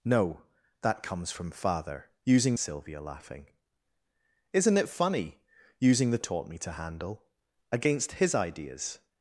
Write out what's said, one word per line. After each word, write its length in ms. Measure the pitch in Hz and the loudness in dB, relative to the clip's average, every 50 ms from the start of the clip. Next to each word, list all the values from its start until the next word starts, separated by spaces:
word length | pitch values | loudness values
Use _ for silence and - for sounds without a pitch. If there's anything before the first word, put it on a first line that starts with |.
| _ | _
"No, 380 | 117 123 117 98 85 76 - - _ _ _ _ _ _ _ | 4 4 4 4 2 -2 -10 -16 _ _ _ _ _ _ _
that 220 | - 113 110 - - | 0 0 0 0 -6
comes 280 | - 95 87 87 - | -8 -8 -6 -6 -8
from 200 | - - 87 85 | -8 -8 -10 -10
Father," 580 | - - - 98 87 80 76 73 71 71 - _ _ _ _ | -10 -2 0 0 0 0 -4 -8 -10 -12 -12 _ _ _ _
using 300 | 127 127 127 120 135 120 117 | 6 6 6 6 4 0 0
Sylvia, 440 | - - 76 73 - 80 78 76 | -2 -6 -8 -10 -10 -10 -12 -10
laughing. 460 | 76 73 71 73 - - 67 69 71 _ _ _ _ _ _ _ _ _ _ _ _ _ _ _ _ _ _ _ _ _ | -10 -10 -12 -12 -14 -16 -16 -16 -16 _ _ _ _ _ _ _ _ _ _ _ _ _ _ _ _ _ _ _ _ _
"Isn't 260 | - 190 185 220 202 202 | 0 2 4 6 4 4
it 100 | - - | 2 0
funny, 520 | - - 175 190 190 127 85 78 - _ _ _ _ - _ _ _ _ | 0 0 0 0 0 -2 -4 -6 -10 _ _ _ _ -20 _ _ _ _
using 300 | 131 127 127 113 135 120 | 6 6 6 6 4 2
the 80 | 117 | 2
taught 300 | 117 - - 95 85 - | 0 -2 -4 -4 -6 -6
me 100 | - 82 82 | -8 -12 -10
to 140 | - 92 82 | -10 -10 -8
handle, 500 | 85 82 82 80 82 85 92 107 - _ _ _ _ _ _ _ _ _ _ | -8 -8 -8 -8 -8 -8 -10 -10 -12 _ _ _ _ _ _ _ _ _ _
against 420 | - 120 - 151 147 139 - - - | -4 0 2 0 0 0 -4 -8 0
his 220 | - 190 175 - | 0 0 2 2
ideas! 640 | 117 95 85 80 80 76 67 65 65 - - - - _ _ _ _ | 0 -2 -2 -4 -8 -12 -12 -12 -10 -10 -12 -12 -14 _ _ _ _